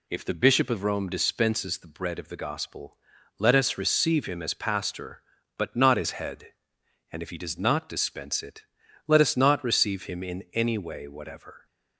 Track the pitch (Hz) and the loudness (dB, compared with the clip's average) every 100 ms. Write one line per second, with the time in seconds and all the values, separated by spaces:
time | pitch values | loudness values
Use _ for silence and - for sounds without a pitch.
0 | _ 90 - 85 131 - 131 107 104 101 | _ -4 -2 4 4 4 2 0 2 0
1 | 95 87 - - 113 110 92 - 82 - | 0 -2 -2 2 2 2 -4 -8 -10 -6
2 | 90 85 78 85 76 76 - 76 71 _ | -4 -4 -8 -6 -6 -6 -8 -10 -14 _
3 | _ - _ _ 107 135 127 - 95 - | _ -20 _ _ 6 6 2 -2 0 0
4 | 165 160 104 87 80 - - 104 - - | 2 0 -2 -6 -6 -4 -2 -2 -4 -8
5 | 67 69 _ _ _ - 104 117 131 110 | -12 -14 _ _ _ -6 -4 4 4 4
6 | 82 - 78 67 - _ _ _ _ _ | 0 -4 -6 -8 -16 _ _ _ _ _
7 | _ 82 82 85 87 85 107 151 - 82 | _ -8 -8 -8 -8 0 2 2 -2 -4
8 | - - 69 - 71 - _ _ _ - | -4 -6 -6 -6 -6 -14 _ _ _ -16
9 | - 156 147 - 135 143 123 - 104 98 | 2 4 4 4 4 4 2 0 0 -2
10 | - 90 92 90 - 117 117 113 82 76 | -4 -6 -4 -6 -4 -2 0 0 -4 -8
11 | 71 71 73 71 - - _ _ _ | -8 -10 -12 -12 -16 -20 _ _ _